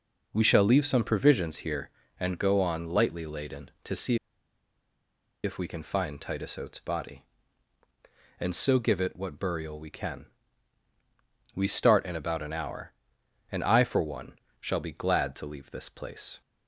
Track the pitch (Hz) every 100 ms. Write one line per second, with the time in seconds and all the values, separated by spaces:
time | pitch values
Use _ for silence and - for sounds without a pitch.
0 | _ _ _ 107 107 113 101 131 143 127
1 | 110 104 135 120 82 - 78 73 - _
2 | _ _ 92 90 98 101 90 82 82 90
3 | 113 85 78 76 73 71 67 _ - 98
4 | - 117 _ _ _ _ _ _ _ _
5 | _ _ _ _ 98 - 87 85 - 98
6 | 87 71 - 78 76 - 69 - - 85
7 | - 69 _ _ _ _ _ _ _ _
8 | _ _ _ _ 90 - - 131 117 92
9 | 92 - 90 76 95 82 78 76 78 -
10 | 90 65 65 _ _ _ _ _ _ _
11 | _ _ _ _ _ - 98 - 123 107
12 | 92 82 82 80 76 80 73 52 - _
13 | _ _ _ _ _ 92 - 117 127 98
14 | 78 69 64 - _ _ - 92 80 73
15 | 90 87 71 69 73 73 - 69 - -
16 | 62 - - - _ _